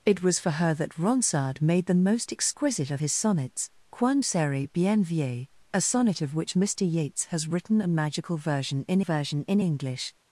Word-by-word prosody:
It 200 -4 +3
was 180 -2 +4
for 180 - -1
her 165 +1 +1
that 155 +2 -5
Ronsard 165 - +1
made 170 +3 +3
the 185 - +1
most 195 +6 +2
exquisite 240 - 0
of 140 0 -4
his 150 -1 -1
sonnets: 175 - 0 0.2
Quand 260 +2 +2
serez 145 - 0
bien 200 +4 +3
vieille 140 -7 -4 0.2
a 195 - +2
sonnet 220 -5 +3
of 150 -2 -4
which 160 +3 -3
Mister 195 +1 +1
Yeats 165 -5 -1
has 160 -3 -4
written 195 +6 +1
a 195 - -4
magical 165 +1 -1
version 140 -3 -3
in 185 +1 +2
version 150 -5 -2
in 200 +2 +3
English. 140 -9 -3
170 Hz, 185 wpm, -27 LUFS, 145-195 Hz, 0.2 s, was